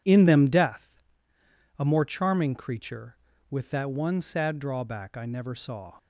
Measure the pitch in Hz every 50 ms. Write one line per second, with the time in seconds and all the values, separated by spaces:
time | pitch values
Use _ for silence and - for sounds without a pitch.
0 | _ 196 190 202 190 170 156 143 143 135 131 175 170 120 - - _ _ _ _
1 | _ _ _ _ _ _ _ _ _ _ _ _ _ _ _ - 143 143 151 156
2 | 151 - - - 190 190 190 185 160 139 127 - - - 123 107 - - 123 113
3 | 113 117 _ _ _ _ _ _ _ _ 139 139 127 _ - 139 139 139 131 139
4 | 156 170 185 185 165 - - 170 156 156 156 147 139 139 131 127 127 110 117 104
5 | 95 95 - 123 117 117 120 127 120 127 120 - - - 120 104 95 87 - -
6 | _